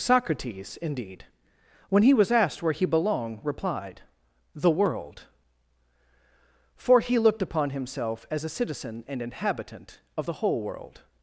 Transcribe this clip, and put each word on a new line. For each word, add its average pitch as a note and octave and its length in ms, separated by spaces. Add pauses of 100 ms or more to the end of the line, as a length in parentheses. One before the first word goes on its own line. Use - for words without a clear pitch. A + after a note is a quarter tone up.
Socrates, C#3 800
indeed, B2+ 440 (640)
when G3+ 140
he C4+ 100
was A3 180
asked A3+ 320
where D#3+ 100
he F#3 120
belonged, D3+ 580
replied, C#3 580 (540)
"The D#3+ 160
world;" C3+ 560 (1500)
for B3 240
he A#3+ 200
looked A3 220
upon D3+ 280
himself B2 640
as D3+ 120
a D#3 60
citizen C3+ 580
and C3 140
inhabitant A#2 760 (180)
of D3 100
the D#3+ 140
whole D#3 220
world. G2+ 400 (220)